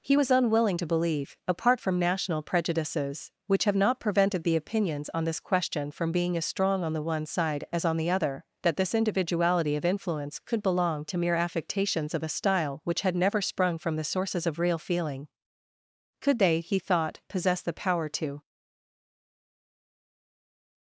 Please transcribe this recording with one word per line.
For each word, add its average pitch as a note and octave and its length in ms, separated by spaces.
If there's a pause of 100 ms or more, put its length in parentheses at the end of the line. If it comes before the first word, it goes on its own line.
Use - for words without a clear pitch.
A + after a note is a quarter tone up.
He C#4 140
was C#4 160
unwilling A3+ 480
to E3 100
believe, D#3+ 520 (100)
apart A#3+ 320
from F3+ 180
national F3 440
prejudices D#3 880 (140)
(which G3 180
have G3 120
not G3 220
prevented G3 460
the E3 100
opinions D#3+ 600
on E3 100
this D#3+ 160
question D3+ 520
from E3 200
being F3 240
as E3 100
strong F#3+ 380
on D#3+ 100
the D#3 80
one D#3 260
side D#3 440
as E3+ 140
on E3 100
the D#3+ 140
other), D#3+ 340 (200)
that E3+ 120
this - 200
individuality F3 800
of D3+ 100
influence D#3+ 540
could A3 240
belong F3 420
to F3 120
mere F3 180
affectations E3+ 800
of D3 80
a D#3 100
style D#3+ 500
which E3+ 180
had F3+ 140
never G3 240
sprung F3+ 380
from D#3+ 180
the D#3 80
sources F#3 440
of D#3+ 100
real E3+ 220
feeling. D3+ 480 (960)
"Could C4 180
they," E3+ 200
he F#3+ 200
thought, E3 480
"possess F3+ 340
the D#3 120
power E3+ 360
to D3 320 (2500)